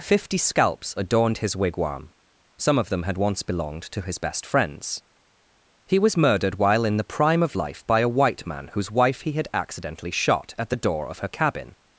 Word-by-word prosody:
Fifty 205 -2 +1
scalps 175 - +2
adorned 115 +3 +2
his 105 -4 -2
wigwam. 85 -7 -3 0.4
Some 150 -2 +3
of 120 - 0
them 90 -2 -2
had 95 0 -4
once 100 0 0
belonged 85 -2 -5
to 105 - -7
his 90 -1 -5
best - - -4
friends. 70 - -1 0.9
He 190 - +4
was 215 -1 +3
murdered 100 - +4
while 105 +3 +4
in 105 -1 +1
the 105 - 0
prime 160 +7 +3
of 165 - -1
life - - -5
by 115 -1 +4
a 120 - +3
white 125 -4 +2
man 70 -5 -9
whose 100 -1 -3
wife 125 +3 +3
he 155 - -3
had 155 0 -3
accidentally - - -5
shot - - +1
at - - -4
the - - 0
door 75 -1 -2
of - - -11
her - - -4
cabin. - - -2
105 Hz, 200 wpm, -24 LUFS, 90-135 Hz, 0.9 s, He